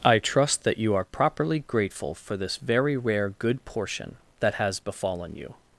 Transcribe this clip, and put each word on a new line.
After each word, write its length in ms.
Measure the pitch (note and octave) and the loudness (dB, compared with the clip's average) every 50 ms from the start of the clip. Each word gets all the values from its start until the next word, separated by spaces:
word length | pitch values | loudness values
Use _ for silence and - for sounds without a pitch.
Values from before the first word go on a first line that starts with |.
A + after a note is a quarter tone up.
| - | 6
'I 160 | B2 A#2 A2 | 6 6 6
trust 440 | - - - C#3 C#3 D3 - - - | 4 2 4 4 4 4 2 0 0
that 160 | A2+ - - | 0 0 2
you 160 | A2+ G#2+ G2+ | 2 2 2
are 80 | F#2+ F#2 | 2 0
properly 560 | _ - - C3+ D#3 - - D3+ D#3+ D#3+ D#3 | _ 0 2 2 2 2 0 -2 0 0 -2
grateful 560 | - - - A2+ G#2 F#2+ - - - C#2+ E2 | -2 0 0 0 0 0 -2 -6 -6 -6 -6
for 200 | - - - G#2+ | -8 -8 -8 -6
this 220 | F#2+ G2 F#2 - | -4 -4 -6 -6
very 400 | - C3 A#2+ A#2 B2 C#3 D3 C#3+ | -6 -2 2 2 2 2 2 0
rare 320 | B2+ A#2+ A#2 G#2+ G#2 G2+ G2+ | 0 0 0 0 2 0 -2
good 360 | G2+ _ A#2 A#2 B2+ C3+ _ | -4 _ 0 0 0 -2 _
portion 500 | - - A2+ G2 - - - - - - - _ _ _ _ | -8 -6 -6 -4 -4 -6 -8 -10 -12 -14 -18 _ _ _ _
that 140 | - G#2+ - | 0 0 0
has 260 | - A2 G2+ F#2+ - | 0 -2 -2 -2 -4
befallen 540 | _ G2+ - - - F#2+ F#2 F2 F2 E2 D2 | _ -8 -6 -4 -4 -4 -2 -4 -8 -10 -10
you? 220 | D2 - - - - _ _ _ | -12 -12 -14 -14 -18 _ _ _